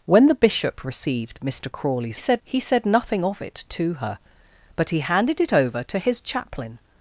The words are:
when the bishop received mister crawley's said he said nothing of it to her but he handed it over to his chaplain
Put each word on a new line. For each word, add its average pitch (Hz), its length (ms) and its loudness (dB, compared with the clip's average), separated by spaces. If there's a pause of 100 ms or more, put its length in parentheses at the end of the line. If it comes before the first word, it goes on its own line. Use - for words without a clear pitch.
when 208 200 8
the 294 100 6
bishop - 480 0
received 127 600 -4
mister 131 260 -4
crawley's 120 500 -4
said - 280 0
he - 160 -4
said 240 280 0
nothing 208 360 0
of 196 200 -4
it - 260 -12
to - 280 -2
her 113 220 -8 (580)
but 160 120 0
he 160 120 0
handed 214 420 0
it 339 100 0
over 123 320 2
to - 140 -4
his 240 240 0
chaplain 117 560 -8 (220)